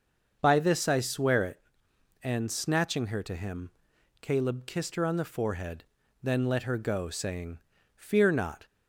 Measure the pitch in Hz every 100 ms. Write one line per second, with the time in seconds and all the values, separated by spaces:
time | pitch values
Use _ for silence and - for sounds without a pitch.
0 | _ _ _ _ 147 147 170 175 - 135
1 | 127 - 135 123 92 - _ _ _ _
2 | _ _ 127 120 113 - - 156 165 147
3 | 113 110 95 87 101 90 90 _ _ _
4 | _ _ - 139 127 127 123 175 160 -
5 | 165 170 160 - 110 90 87 85 - _
6 | _ _ 131 127 127 127 123 120 110 98
7 | 87 - 101 90 85 85 _ _ _ _
8 | - 208 202 147 85 - - _